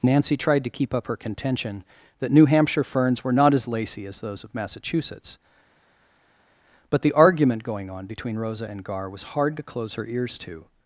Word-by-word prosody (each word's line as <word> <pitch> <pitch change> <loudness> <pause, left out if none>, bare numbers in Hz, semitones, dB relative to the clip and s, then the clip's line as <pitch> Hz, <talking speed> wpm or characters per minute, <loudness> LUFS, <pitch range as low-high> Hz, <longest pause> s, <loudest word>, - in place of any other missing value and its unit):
Nancy 140 +3 +4
tried 145 0 +2
to 120 - -5
keep 135 0 -4
up 125 -3 -2
her 120 - -4
contention 110 -1 -5 0.4
that 130 - -4
New 155 +2 +10
Hampshire 150 0 +3
ferns 125 -3 0
were 130 - -1
not 145 +2 +6
as 130 -5 +1
lacy 110 -3 -5
as 100 0 -9
those 100 -3 -8
of - - -19
Massachusetts, - - -5 1.5
but 145 - +1
the 150 - +3
argument 150 -7 +6
going 100 -5 -7
on 95 0 -11
between 110 +1 -8
Rosa 110 0 -5
and 105 -3 -11
Gar 95 -1 -7
was 100 +1 -10
hard 145 +1 0
to 150 - -8
close 115 -6 -8
her 110 -2 -7
ears 120 +1 -4
to. 80 -2 -13
120 Hz, 195 wpm, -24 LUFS, 105-140 Hz, 1.5 s, New